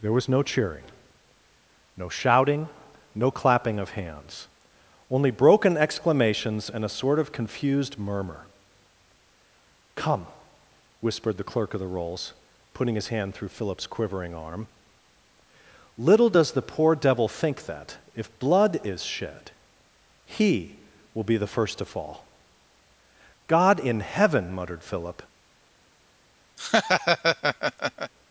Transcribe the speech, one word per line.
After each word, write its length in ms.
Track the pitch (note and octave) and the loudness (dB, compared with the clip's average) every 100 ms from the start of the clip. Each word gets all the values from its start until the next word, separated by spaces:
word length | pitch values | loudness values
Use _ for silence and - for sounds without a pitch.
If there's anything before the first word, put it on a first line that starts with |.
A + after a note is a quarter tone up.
There 100 | G#2+ | 2
was 160 | A#2+ B2+ | 0 2
no 140 | C3 | 0
cheering, 440 | C#3+ - G2+ D2+ - - _ _ _ _ _ _ _ _ _ | 2 0 -2 -4 -16 -20 _ _ _ _ _ _ _ _ _
no 140 | - F2+ | -14 -10
shouting, 600 | - C3 B2 C3+ D3 D#3 - - - _ | -2 4 6 6 0 -4 -14 -20 -20 _
no 160 | G#2+ B2 | -2 -2
clapping 500 | - C3+ B2 A#2+ G#2 | 2 4 4 2 -4
of 120 | F#2+ | -6
hands. 560 | - F2 D2 - - - _ _ _ _ _ _ | -8 -10 -12 -16 -20 -20 _ _ _ _ _ _
Only 180 | C3 C#3 | 0 0
broken 480 | A#2 C#3+ G#3 G3 E3 | 6 8 8 6 4
exclamations 920 | D3+ - E3+ C#3+ A2+ G#2 A#2 G#2+ - | 0 0 0 4 2 2 -2 -4 -6
and 140 | A2 | -6
a 60 | A2 | -6
sort 300 | - C3 D3+ | -2 0 0
of 120 | D3 | -2
confused 680 | - A2 - C#3+ C#3 C3+ - | -6 -8 -4 -2 0 -2 -6
murmur. 480 | G2+ G2+ F#2 D2+ - _ _ _ _ _ _ _ _ _ _ _ _ _ _ | -6 -4 -6 -10 -20 _ _ _ _ _ _ _ _ _ _ _ _ _ _
"Come," 320 | - D#3 A#2+ E2+ - - _ _ _ _ _ | -6 -4 -4 -6 -20 -20 _ _ _ _ _
whispered 360 | A#2 - A2+ G2 | -4 -2 -4 -4
the 60 | |
Clerk 320 | - B2 G#2 | -4 -4 -4
of 40 | G2+ | -6
the 80 | F#2 | -6
Rolls, 460 | F#2 E2+ F2+ - - _ _ _ | -6 -6 -8 -12 -16 _ _ _
putting 220 | - B2 | -4 -2
his 140 | A2 - | -2 -4
hand 260 | A2+ G2 | -4 -4
through 140 | - G2+ | -8 -12
Philip's 360 | - G#2+ F#2 | -6 -6 -6
quivering 480 | - - G#2+ F#2+ F2 | -10 -6 -4 -4 -8
arm. 360 | E2+ D#2+ F2 A2+ _ _ _ _ _ _ _ _ _ - - _ - | -10 -12 -12 -14 _ _ _ _ _ _ _ _ _ -20 -20 _ -2
"Little 320 | B2+ G#3+ A#3 | 4 6 6
does 240 | F3+ D3+ | 4 2
the 80 | C3 | -2
poor 320 | - - D#3 | -4 2 2
devil 320 | D#3+ C#3 B2 A2 | 4 2 2 0
think 380 | - D#3+ C3+ | 0 -4 -4
that, 320 | - D2+ - - - | -10 -12 -14 -20 -16
if 240 | A#2 A2 _ | -12 -12 _
blood 440 | C3 F#3 G#3 F3 | 2 4 4 0
is 200 | G#2 F2 | -6 -6
shed, 480 | - - E2 D2 - _ _ _ _ _ _ _ | -8 -8 -10 -12 -20 _ _ _ _ _ _ _
he 540 | _ - G#3+ A#2 E2+ - - _ _ | _ 0 2 2 -2 -18 -20 _ _
will 120 | A2 | -6
be 120 | G#2 A2 | 0 0
the 100 | G2+ | 0
first 300 | - G#2+ - | 0 -2 -4
to 80 | |
fall." 420 | G2+ - D2+ D2 - _ _ _ _ _ _ _ _ _ - _ | -8 -8 -10 -14 -20 _ _ _ _ _ _ _ _ _ -20 _
"God 340 | - E3 F#3 F#3 | 2 4 6 4
in 200 | C3+ A2+ | 2 -2
heaven!" 520 | F#2+ - G3+ C#3+ F2 | -4 2 4 4 0
muttered 300 | F#2+ F2+ E2 | -8 -8 -10
Philip. 400 | - F#2+ E2+ - - _ _ _ _ _ _ _ _ _ _ _ _ - - A3 - F3+ - E3 E3 - D3 - C#3 - C#3 - - _ _ | -8 -6 -6 -12 -20 _ _ _ _ _ _ _ _ _ _ _ _ -16 0 0 2 0 2 2 2 0 -2 -2 -6 -4 -8 -6 -14 _ _